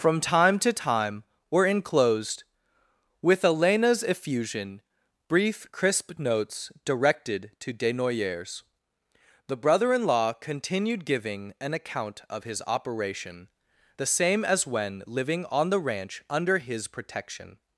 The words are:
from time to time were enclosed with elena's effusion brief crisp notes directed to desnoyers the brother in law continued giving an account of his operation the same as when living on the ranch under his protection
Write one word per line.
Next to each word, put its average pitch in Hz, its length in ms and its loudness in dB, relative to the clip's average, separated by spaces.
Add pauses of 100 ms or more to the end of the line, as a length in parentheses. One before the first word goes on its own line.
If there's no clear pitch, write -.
from 160 180 2
time 180 420 4
to 240 120 2
time 107 520 -2 (260)
were 185 160 4
enclosed 127 760 2 (760)
with 185 240 4
elena's 202 560 4
effusion 113 800 -4 (460)
brief 202 440 0
crisp - 460 0
notes 113 540 -2 (140)
directed 120 760 0
to - 120 -8
desnoyers 117 920 -2 (800)
the 139 100 -4
brother 170 380 4
in 240 140 2
law 117 260 2
continued 185 720 -4
giving 104 560 -4
an 143 140 -4
account 113 560 -8
of 107 140 -8
his 110 200 -8
operation 101 840 -6 (480)
the 139 100 -4
same 190 380 2
as 185 200 0
when 104 400 -4
living 131 420 -4
on 151 220 0
the 196 120 0
ranch 101 500 -6
under 175 280 0
his 120 280 -6
protection - 720 -12 (200)